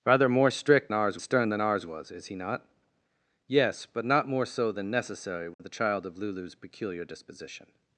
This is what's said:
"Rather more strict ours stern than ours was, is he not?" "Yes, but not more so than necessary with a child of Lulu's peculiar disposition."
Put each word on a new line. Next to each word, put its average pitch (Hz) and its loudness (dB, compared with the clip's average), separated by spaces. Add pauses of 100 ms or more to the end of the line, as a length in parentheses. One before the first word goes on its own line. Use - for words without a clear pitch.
"Rather 131 6
more 127 6
strict 135 4
ours 104 0
stern 120 0
than 107 0
ours 104 0
was, 80 -10
is - -14
he 101 -10
not?" 92 -6 (840)
"Yes, 127 0
but 117 -4
not 135 2
more 131 0
so 117 -2
than 98 -6
necessary 98 -4
with 85 -16
a - -14
child 101 -2
of 90 -12
Lulu's 95 -8
peculiar 92 -10
disposition." - -16 (300)